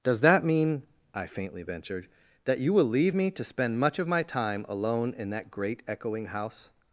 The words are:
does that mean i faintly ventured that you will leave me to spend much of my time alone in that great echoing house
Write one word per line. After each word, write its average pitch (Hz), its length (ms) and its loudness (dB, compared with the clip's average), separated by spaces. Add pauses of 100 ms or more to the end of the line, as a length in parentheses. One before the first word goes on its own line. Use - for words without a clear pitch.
does 120 180 2
that 165 220 8
mean 156 400 2 (300)
i 92 140 -6
faintly 90 360 -8
ventured 90 440 -8 (380)
that 131 140 2
you 139 140 2
will 190 120 6
leave 147 300 2
me 190 180 0
to 190 120 -8
spend 117 360 -2
much 147 200 0
of 175 80 -2
my 170 160 0
time 107 460 -2
alone 113 480 0
in 104 140 -6
that 107 200 -8
great 101 360 -4
echoing 107 400 -6
house 104 440 -8 (220)